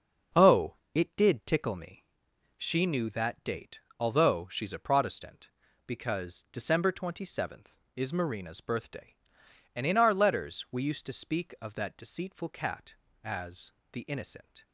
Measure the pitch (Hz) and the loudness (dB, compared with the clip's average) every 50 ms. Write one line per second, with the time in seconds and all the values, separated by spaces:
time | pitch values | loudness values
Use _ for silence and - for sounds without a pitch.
0 | _ _ _ _ _ _ - 165 185 190 131 98 80 78 - _ _ _ _ 151 | _ _ _ _ _ _ 6 10 10 10 10 8 2 -4 -8 _ _ _ _ -2
1 | 165 - _ - 208 208 151 110 _ - 165 147 - 123 98 87 - - - _ | -2 -2 _ 4 4 4 4 2 _ -2 -2 0 0 -4 -6 -6 -10 -16 -20 _
2 | _ _ _ _ _ _ _ _ _ _ _ _ - - - 165 180 180 156 127 | _ _ _ _ _ _ _ _ _ _ _ _ -6 -2 0 0 0 2 0 0
3 | 117 110 - 113 113 117 - _ _ - 98 85 - _ - - _ _ - _ | -2 -2 -2 -2 -4 -4 -4 _ _ -6 -6 -6 -8 _ -18 -20 _ _ -8 _
4 | 120 117 110 143 165 147 98 85 87 95 - - 113 95 95 92 _ - 139 139 | -4 0 2 4 4 4 4 0 -6 -8 -8 -8 -6 -6 -8 -10 _ 2 2 2
5 | 123 98 - - - - - _ - _ _ _ _ _ _ _ _ - 120 - | 2 0 -6 -8 -10 -14 -18 _ -20 _ _ _ _ _ _ _ _ -10 -10 -6
6 | - 123 107 98 92 90 - - - _ - 123 - - 160 170 170 190 185 - | -4 -4 -2 -2 -4 -6 -10 -12 -12 _ -6 -4 0 2 2 2 2 0 -2 -2
7 | 190 175 175 - 196 - - - 92 - - - - - _ _ _ _ _ 123 | -8 -8 -6 -8 -10 -6 -4 -4 -4 -4 -6 -16 -20 -20 _ _ _ _ _ -6
8 | 131 131 160 175 175 151 117 101 90 82 82 - _ - 117 113 - - - - | -4 -2 0 -2 -2 -2 -2 -6 -8 -8 -10 -10 _ -2 -2 -2 -2 -8 -16 -16
9 | - - _ _ _ _ _ _ - - - - _ _ _ 120 127 151 190 226 | -16 -16 _ _ _ _ _ _ -20 -20 -20 -20 _ _ _ -4 -2 2 4 6
10 | 233 226 196 190 202 - 139 101 76 73 - - - _ - 127 135 147 151 - | 6 4 6 6 4 4 4 2 -4 -6 -10 -12 -12 _ -4 -2 -2 -2 -4 -4
11 | - - 135 - - _ 160 170 175 _ - _ 117 107 101 - 104 90 - - | -8 -8 -8 -8 -4 _ -4 -4 -4 _ -14 _ -12 -10 -6 -6 -6 -6 -6 -10
12 | 113 - - - 180 190 _ - 175 165 - - - 113 82 - _ - - _ | -8 -6 -4 -4 -6 -8 _ -10 -10 -10 -8 -4 -4 -4 -4 -6 _ -20 -20 _
13 | _ _ _ _ - 107 107 92 90 87 87 - - - _ _ _ _ - 123 | _ _ _ _ -8 -6 -6 -6 -6 -10 -12 -14 -16 -16 _ _ _ _ -12 -12
14 | - - 143 131 - - - - _ _ _ - _ _ | -8 -8 -8 -8 -8 -8 -10 -12 _ _ _ -20 _ _